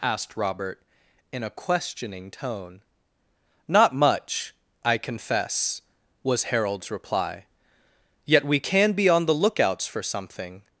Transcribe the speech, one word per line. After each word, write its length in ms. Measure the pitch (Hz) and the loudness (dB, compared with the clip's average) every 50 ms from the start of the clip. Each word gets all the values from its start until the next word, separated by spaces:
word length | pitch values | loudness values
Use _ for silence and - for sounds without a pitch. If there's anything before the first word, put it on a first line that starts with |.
asked 340 | - 127 110 107 - - - | -2 -2 -4 -4 -6 -10 -4
Robert, 480 | 110 104 98 95 95 98 95 - _ _ _ _ _ _ _ _ _ _ _ | -4 -2 -2 -2 -4 -8 -8 -8 _ _ _ _ _ _ _ _ _ _ _
in 120 | - 127 117 | -8 -8 -8
a 60 | 107 | -8
questioning 800 | _ - - - 175 175 - - - - 123 107 98 92 92 98 | _ -10 -2 0 0 0 0 -6 -10 -10 -10 -10 -10 -10 -12 -14
tone. 500 | - - - 127 113 101 92 87 90 95 _ _ _ _ _ _ _ _ _ _ _ _ _ _ _ _ _ | -12 -8 -8 -6 -6 -6 -10 -12 -16 -20 _ _ _ _ _ _ _ _ _ _ _ _ _ _ _ _ _
"Not 260 | - 165 208 226 175 127 | 2 6 6 6 6 4
much, 600 | 135 147 139 107 - - - - - - - _ _ _ _ _ _ - | 4 4 4 4 2 -2 -6 -8 -8 -8 -10 _ _ _ _ _ _ 0
I 140 | 123 117 | 0 0
confess," 840 | 113 - - 117 110 - - 120 104 92 - - - - - - - _ _ _ _ _ _ _ _ _ | 0 0 -6 -8 -8 -4 -2 -2 -2 -2 -2 -4 -4 -4 -4 -6 -8 _ _ _ _ _ _ _ _ _
was 200 | 131 127 117 - | 0 0 0 0
Harold's 480 | - 127 117 107 98 101 98 - - | -2 0 0 0 -2 -4 -6 -6 -10
reply; 540 | 107 95 - - 110 95 90 85 90 90 - _ _ _ _ _ _ _ _ _ _ _ _ _ _ _ _ | -10 -10 -6 -2 -2 -2 -2 -2 -6 -12 -16 _ _ _ _ _ _ _ _ _ _ _ _ _ _ _ _
"yet 180 | - 151 147 139 | 4 4 4 4
we 160 | 143 147 143 | 4 0 0
can 340 | - - 190 196 202 220 196 | 0 2 4 4 4 4 2
be 140 | 185 202 | 4 4
on 180 | 180 170 170 170 | 4 4 4 4
the 80 | 156 156 | 2 2
lookouts 540 | 151 180 220 - - 120 95 92 - - | 4 2 2 2 2 2 2 2 -2 -6
for 160 | - - 110 98 | -8 -6 -8 -6
something. 600 | - - 104 95 92 - - 92 90 92 98 _ _ _ _ | -6 -6 -8 -8 -10 -10 -12 -10 -10 -12 -18 _ _ _ _